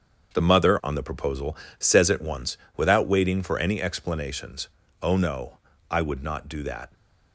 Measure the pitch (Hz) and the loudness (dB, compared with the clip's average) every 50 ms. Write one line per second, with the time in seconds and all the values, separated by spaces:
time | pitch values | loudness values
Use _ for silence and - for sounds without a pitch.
0 | _ _ _ _ _ _ _ - 82 87 92 92 87 90 101 - - 71 76 69 | _ _ _ _ _ _ _ 0 4 6 6 6 6 4 4 2 0 -4 -4 -4
1 | 65 - 69 65 - 71 69 65 69 69 - - - - - _ - - - 98 | -4 -6 -8 -4 -4 -4 -4 -2 -6 -6 -8 -8 -16 -20 -12 _ -2 4 6 6
2 | 87 92 98 - 82 78 73 65 64 - - _ - _ _ - 76 87 101 110 | 6 6 2 -2 -2 -6 -6 -6 -6 -8 -10 _ -18 _ _ 0 2 4 4 4
3 | - - 98 98 95 90 92 95 90 - - - 80 92 107 85 90 90 - - | 4 2 2 2 4 2 0 -2 -2 -4 -2 -2 0 -2 -2 -2 -4 -6 -6 -6
4 | - 87 85 80 73 67 69 - - - - - - - _ _ _ _ _ _ | -6 -4 -4 -4 -4 -6 -8 -10 -10 -12 -12 -14 -14 -14 _ _ _ _ _ _
5 | - 85 92 95 90 80 69 65 62 - - _ _ _ _ _ _ _ 85 85 | -2 0 2 2 2 0 -2 -6 -10 -12 -14 _ _ _ _ _ _ _ -2 -2
6 | 82 73 69 67 69 76 76 - - 73 78 76 71 69 58 55 62 - _ _ | 0 -2 -4 -6 -4 -6 -6 -6 -8 -10 -10 -8 -8 -8 -8 -10 -14 -16 _ _
7 | _ _ _ _ _ _ | _ _ _ _ _ _